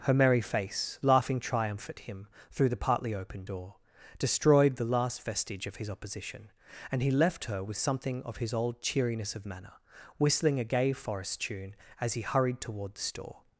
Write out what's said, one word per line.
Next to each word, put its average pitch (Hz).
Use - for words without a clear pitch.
Her 131
merry 131
face, -
laughing 131
triumph 110
at -
him 98
through 131
the 117
partly 120
open 95
door, 92
destroyed 143
the 117
last 123
vestige 98
of 98
his 104
opposition, -
and 127
he 135
left 156
her 98
with 104
something 131
of -
his 113
old 117
cheeriness 117
of 101
manner, 95
whistling 147
a 117
gay 127
forest 101
tune 98
as 120
he 113
hurried 127
toward 101
the -
store. -